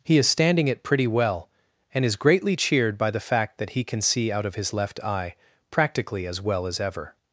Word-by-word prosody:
"He 160 Hz, +1 st, +5 dB
is 135 Hz, -3 st, +5 dB
standing 160 Hz, +1 st, +4 dB
it 125 Hz, -, -2 dB
pretty 135 Hz, -3 st, +2 dB
well, 110 Hz, -7 st, 0 dB, 0.5 s
and 130 Hz, -, 0 dB
is 115 Hz, -4 st, +2 dB
greatly 185 Hz, -, +3 dB
cheered 120 Hz, -11 st, +2 dB
by 110 Hz, +1 st, 0 dB
the 115 Hz, -, -3 dB
fact 110 Hz, -1 st, -2 dB
that 105 Hz, -, -6 dB
he 125 Hz, -, -2 dB
can 115 Hz, -2 st, -6 dB
see 115 Hz, +3 st, +2 dB
out 105 Hz, 0 st, -3 dB
of 100 Hz, -3 st, -5 dB
his 100 Hz, -1 st, -3 dB
left 100 Hz, -1 st, -4 dB
eye 95 Hz, -4 st, -5 dB, 0.4 s
practically 95 Hz, -3 st, -1 dB
as 90 Hz, +1 st, -6 dB
well 95 Hz, -3 st, -2 dB
as 90 Hz, -1 st, -4 dB
ever. 100 Hz, -3 st, -6 dB
110 Hz, 220 wpm, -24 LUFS, 100-130 Hz, 0.5 s, He